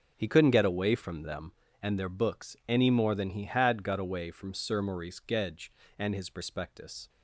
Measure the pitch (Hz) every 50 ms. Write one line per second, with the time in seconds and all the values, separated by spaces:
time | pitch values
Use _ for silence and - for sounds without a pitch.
0 | _ _ _ _ - 110 - 156 156 139 120 113 104 95 90 90 95 104 117 -
1 | - - 85 78 80 76 76 76 80 85 - _ _ _ _ _ - 104 104 95
2 | 95 92 92 95 117 107 - _ - - - _ _ - 120 123 127 127 123 120
3 | 110 107 104 98 98 95 92 104 101 95 - 127 127 123 117 107 90 101 95 95
4 | 95 90 92 90 85 85 82 - - 98 98 - - - 113 104 101 98 92 87
5 | 85 87 - - _ - 113 110 101 87 80 - - - _ _ - - _ -
6 | 104 104 101 98 90 - _ 92 85 - _ 95 87 - _ - - - - -
7 | - _ _ _